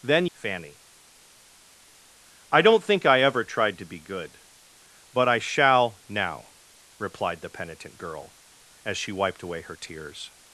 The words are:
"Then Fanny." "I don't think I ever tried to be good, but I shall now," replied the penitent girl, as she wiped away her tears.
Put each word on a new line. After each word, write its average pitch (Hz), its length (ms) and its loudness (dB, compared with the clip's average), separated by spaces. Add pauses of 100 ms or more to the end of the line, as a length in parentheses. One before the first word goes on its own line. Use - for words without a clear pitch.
"Then 156 280 2
Fanny." 87 480 -10 (1700)
"I 156 100 6
don't 220 220 6
think 202 220 0
I 131 160 6
ever 131 220 2
tried 104 340 -2
to 98 80 -14
be 85 140 -16
good, 85 400 -12 (760)
but 127 140 2
I 117 120 2
shall 127 680 2
now," 90 420 -6 (480)
replied 87 440 -6
the 85 80 -14
penitent 82 480 -16
girl, 78 380 -14 (480)
as 101 140 -6
she - 140 -8
wiped 95 320 -4
away 85 180 -10
her 85 140 -16
tears. 78 560 -16 (220)